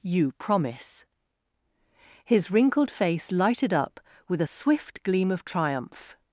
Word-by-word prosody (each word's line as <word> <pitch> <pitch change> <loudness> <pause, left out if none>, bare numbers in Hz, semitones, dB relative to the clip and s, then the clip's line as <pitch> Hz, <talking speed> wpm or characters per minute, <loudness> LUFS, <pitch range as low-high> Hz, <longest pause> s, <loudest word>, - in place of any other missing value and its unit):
"You 175 -7 +1
promise?" 155 - -3 1.2
His 210 -8 +2
wrinkled 275 +6 +4
face 170 -4 -2
lighted 210 +5 +2
up 165 - -1 0.3
with 180 -2 -2
a 165 - +1
swift 300 - -1
gleam 185 -1 +1
of 185 -2 -4
triumph. 145 -8 -4
185 Hz, 125 wpm, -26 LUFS, 165-220 Hz, 1.2 s, wrinkled